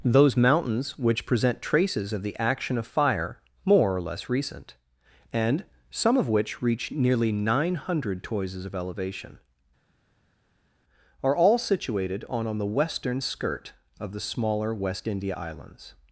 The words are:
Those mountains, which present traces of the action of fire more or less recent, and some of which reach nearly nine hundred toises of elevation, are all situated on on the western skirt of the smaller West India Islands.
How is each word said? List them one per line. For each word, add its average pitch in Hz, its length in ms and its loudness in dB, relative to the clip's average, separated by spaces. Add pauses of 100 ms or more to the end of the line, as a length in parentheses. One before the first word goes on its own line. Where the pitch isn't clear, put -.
Those 127 320 6
mountains, 123 600 2
which 117 300 0
present 120 340 2
traces 151 500 0
of 98 120 -4
the 104 160 -4
action 120 400 -2
of 113 80 -6
fire 117 520 0 (260)
more 131 300 6
or 92 60 -2
less 80 280 -6
recent, 127 460 -4 (560)
and 117 320 2 (280)
some 247 260 2
of 185 100 2
which 110 320 0
reach 117 320 0
nearly 123 400 2
nine 117 440 0
hundred 135 480 -4
toises 95 420 -4
of 98 80 -8
elevation, 92 640 -6 (1900)
are 139 140 2
all 202 220 6
situated 101 720 -2
on 113 160 -2
on 107 100 -2
the 104 160 -2
western 135 480 -2
skirt - 540 -6 (260)
of 101 140 -8
the 104 80 -8
smaller 110 520 -2
West 95 360 -4
India 98 260 -4
Islands. - 600 -10 (180)